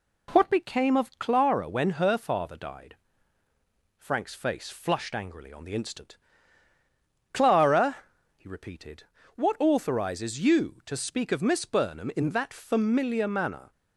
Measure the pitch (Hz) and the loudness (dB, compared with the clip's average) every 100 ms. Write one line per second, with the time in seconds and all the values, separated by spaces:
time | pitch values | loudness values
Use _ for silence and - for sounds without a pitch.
0 | _ _ - 370 392 381 - 254 262 269 | _ _ 2 2 4 2 0 0 2 2
1 | 247 _ - 247 277 160 78 107 170 151 | 0 _ 0 2 4 0 -2 0 0 2
2 | 185 226 - 110 82 78 73 67 67 - | 0 0 -2 -4 -4 -10 -12 -12 -20 -20
3 | _ _ _ _ _ _ _ _ _ _ | _ _ _ _ _ _ _ _ _ _
4 | - 131 95 - 127 87 - - - 165 | -4 -4 -4 -6 -6 -6 -12 -8 -2 -2
5 | - 117 95 85 67 76 85 110 110 - | -2 -8 -8 -12 -16 -16 -6 -6 -6 -12
6 | - - _ _ _ _ _ _ _ _ | -18 -20 _ _ _ _ _ _ _ _
7 | _ _ _ - 262 180 147 156 262 262 | _ _ _ 2 6 8 6 4 2 -2
8 | _ _ _ _ 98 92 - 85 76 78 | _ _ _ _ -16 -14 -12 -14 -16 -18
9 | - _ - - 330 440 311 285 - 123 | -20 _ -20 -2 -2 2 2 2 2 -2
10 | 95 92 113 120 226 330 120 - - 139 | -2 -4 -6 0 2 4 2 -8 -10 -8
11 | - 254 247 160 208 349 - 202 107 78 | -6 -6 -2 0 0 0 0 0 0 -4
12 | 107 - 151 214 277 - - 226 214 247 | -6 -2 -2 -2 -6 -12 -2 0 2 2
13 | 254 233 202 202 160 71 64 _ _ | 0 -2 -2 -2 -4 -6 -16 _ _